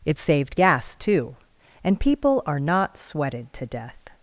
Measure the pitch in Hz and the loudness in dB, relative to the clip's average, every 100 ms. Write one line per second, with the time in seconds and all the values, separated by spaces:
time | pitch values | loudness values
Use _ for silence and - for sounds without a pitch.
0 | - 151 - 147 135 - 185 135 - - | -2 -2 2 2 0 4 4 4 -2 -6
1 | - 190 117 127 _ _ _ _ 180 196 | 0 0 0 -12 _ _ _ _ -2 2
2 | 285 285 285 269 - 143 143 185 190 - | 2 2 2 2 0 -2 0 2 0 -6
3 | - 151 139 120 120 - 127 120 117 - | -10 -4 -4 -4 -12 -12 -10 -10 -12 -16
4 | - - | -20 -20